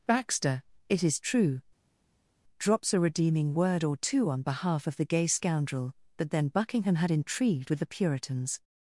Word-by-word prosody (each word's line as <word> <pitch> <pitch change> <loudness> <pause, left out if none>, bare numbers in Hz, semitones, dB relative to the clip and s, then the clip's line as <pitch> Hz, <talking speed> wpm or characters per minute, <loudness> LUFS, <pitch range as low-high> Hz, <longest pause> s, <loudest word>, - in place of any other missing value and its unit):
Baxter, 190 - +1 0.3
it 195 -2 +2
is 155 -5 +3
true, 170 - +1 1.0
drops 215 +1 +2
a 195 - +4
redeeming 160 -3 +2
word 175 0 +2
or 145 -2 +1
two 260 - +1
on 130 -1 -2
behalf 150 +3 -2
of 140 - -4
the 155 - 0
gay 165 +2 +1
scoundrel; 145 -8 0 0.2
but 160 -2 -4
then 150 -3 +1
Buckingham 200 - 0
had 175 +1 +1
intrigued 160 - 0
with 155 -2 0
the 170 - -3
Puritans. 135 -8 -3
160 Hz, 165 wpm, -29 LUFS, 145-185 Hz, 1.0 s, a